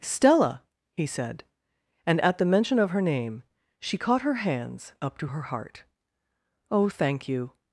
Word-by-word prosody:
"Stella!" 290 +5 +5 0.3
he 170 -5 -1
said, 130 -4 -6 0.6
and 165 -1 +4
at 180 +2 +3
the 185 - +3
mention 220 +7 +4
of 205 -2 +4
her 195 +2 0
name 125 -8 -2 0.4
she 200 - -4
caught 250 +2 +2
her 280 -5 0
hands 120 - -5
up 140 -1 -6
to 155 - -5
her 150 +2 -8
heart. - - -9 0.9
"Oh, 205 -1 +4
thank 140 -7 -2
you!" 130 -1 -4
170 Hz, 165 wpm, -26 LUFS, 135-205 Hz, 0.9 s, Stella